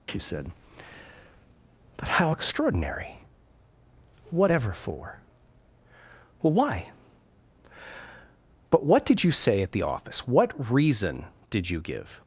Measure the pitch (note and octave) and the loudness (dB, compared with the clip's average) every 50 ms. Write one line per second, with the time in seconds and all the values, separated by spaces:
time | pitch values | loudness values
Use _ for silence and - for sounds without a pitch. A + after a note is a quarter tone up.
0 | _ - - G2+ - - F2 D2 C#2+ E2 - - - - - - - - - - | _ -8 -8 -8 -6 -6 -6 -8 -8 -10 -14 -16 -20 -20 -20 -20 -20 -20 -20 -20
1 | - - - - - - - - - _ - _ _ - _ _ - - - - | -20 -20 -20 -20 -20 -20 -20 -20 -20 _ -20 _ _ -20 _ _ -20 -20 -14 -10
2 | - - - - F3+ D#3 D#3+ - - - - - D4+ D4 D#3 F2+ D2 C2+ - - | -4 0 2 2 2 2 2 0 -2 -2 0 0 0 2 2 0 -2 -2 -6 -8
3 | - - - - - - _ _ _ _ _ _ _ _ _ _ _ _ _ - | -10 -12 -16 -20 -20 -20 _ _ _ _ _ _ _ _ _ _ _ _ _ -20
4 | - - - - - - E3+ E3+ G3 F#3+ E3+ D#3+ A2+ G#2 F2+ - - - D#2+ B1+ | -20 -20 -20 -20 -14 -4 2 2 4 4 4 2 0 -2 -6 -6 -8 -8 -8 -8
5 | - - - - _ _ _ _ _ _ _ _ _ _ _ _ _ _ - - | -12 -16 -16 -18 _ _ _ _ _ _ _ _ _ _ _ _ _ _ -20 -20
6 | - - - - - _ _ _ - D#3+ D#3 G#3+ C#4+ C#4+ - E2+ - - - - | -20 -20 -20 -20 -20 _ _ _ 0 2 4 4 2 2 0 -4 -8 -12 -20 -20
7 | - - _ _ _ _ _ _ _ _ _ _ _ - - - - - - - | -20 -20 _ _ _ _ _ _ _ _ _ _ _ -20 -20 -20 -20 -18 -18 -18
8 | - - - - - - _ _ _ _ - _ _ _ - - - C#3+ F#3+ C#4+ | -18 -18 -20 -20 -20 -20 _ _ _ _ -20 _ _ _ 2 2 6 4 4 4
9 | F#3+ - B3 G3 - F3 C#3+ - - C3 G#2 G2 F#2+ F2+ - G2+ E2 D2 C2+ - | 6 4 2 4 4 2 2 4 2 2 2 2 0 0 -2 -2 -2 -2 -4 -6
10 | - - - - - A#2+ A#2+ D#3+ A#3+ A#3+ - - C3 G#2+ A#2+ C#3 D3+ D#3 C3 G2+ | -8 -8 -8 -6 -4 2 4 4 4 4 -2 -8 -4 2 2 4 4 4 2 2
11 | G#2 E2+ C2 B1+ - - - _ _ _ - G#2 F2 F2+ F2 D#2+ D#2+ - C2+ G#1 | 0 -2 -4 -6 -12 -16 -20 _ _ _ -4 -4 -2 -2 -4 -6 -6 -8 -10 -10
12 | - - - - - | -10 -14 -20 -20 -20